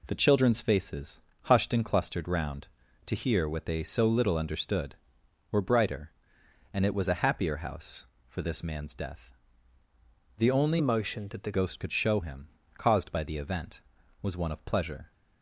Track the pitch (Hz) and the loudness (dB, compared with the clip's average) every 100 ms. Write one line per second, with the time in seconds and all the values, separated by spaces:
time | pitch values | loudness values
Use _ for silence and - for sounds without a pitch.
0 | - 87 - 139 127 113 - 101 - 73 | -6 2 6 6 6 4 4 2 2 -6
1 | 69 - _ _ - 123 - 117 113 95 | -8 -12 _ _ 4 4 4 -2 2 0
2 | - 90 85 87 73 71 - _ _ _ | 0 -6 -2 -2 -2 -6 -12 _ _ _
3 | - 107 131 104 76 80 - 80 80 - | -6 -4 2 2 2 -2 -2 -2 0 2
4 | 113 113 107 82 78 78 - 95 71 - | 4 4 2 0 -2 -6 -2 -2 -4 -12
5 | _ _ _ _ _ 104 95 120 107 71 | _ _ _ _ _ -2 2 2 2 -2
6 | 76 _ _ _ _ _ _ 98 98 101 | -10 _ _ _ _ _ _ 0 0 2
7 | 92 87 135 - 85 73 76 71 - - | 0 2 0 0 -2 -2 -6 -10 -12 -14
8 | - _ _ - 80 80 82 78 73 - | -16 _ _ -6 -4 -4 -4 -6 -8 -8
9 | 69 67 - _ _ _ _ _ _ _ | -10 -10 -20 _ _ _ _ _ _ _
10 | _ _ _ - 117 131 151 165 143 113 | _ _ _ 0 2 4 2 2 2 0
11 | 101 - 101 101 - 98 95 - - - | -2 -6 -8 -8 -4 0 -2 -2 -6 -2
12 | 110 107 82 69 69 _ _ - 120 104 | 0 0 -2 -12 -16 _ _ 0 2 2
13 | - 82 76 76 73 90 80 - _ _ | 2 -6 -4 -6 -4 -4 -6 -16 _ _
14 | _ _ 101 87 82 78 - 104 80 69 | _ _ -6 -2 -4 -4 -2 -2 -2 -8
15 | 71 _ _ _ | -14 _ _ _